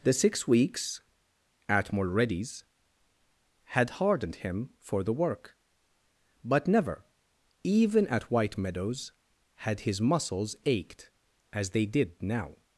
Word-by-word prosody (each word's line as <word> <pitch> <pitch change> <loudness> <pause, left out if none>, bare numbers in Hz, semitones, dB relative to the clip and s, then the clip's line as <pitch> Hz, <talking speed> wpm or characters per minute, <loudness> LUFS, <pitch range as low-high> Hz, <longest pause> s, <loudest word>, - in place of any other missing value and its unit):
The 130 - +5
six 205 +11 +3
weeks 120 0 +3 0.7
at 100 0 +2
Mulready's 100 - 0 1.0
had 125 -1 +2
hardened 185 - 0
him 100 +7 -6
for 100 -2 -3
the 110 - 0
work, 170 +9 -2 0.9
but 140 +8 +2
never, 220 +3 +3 0.6
even 215 0 +5
at - - -2
White 110 -3 +1
Meadows, 100 +7 -4 0.4
had 105 -2 -4
his 105 -2 -2
muscles 105 - +1
ached 120 - -2 0.4
as 100 -3 -3
they 110 +2 +2
did 100 -7 -1
now. 110 +3 -3
110 Hz, 115 wpm, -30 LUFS, 100-135 Hz, 1.0 s, The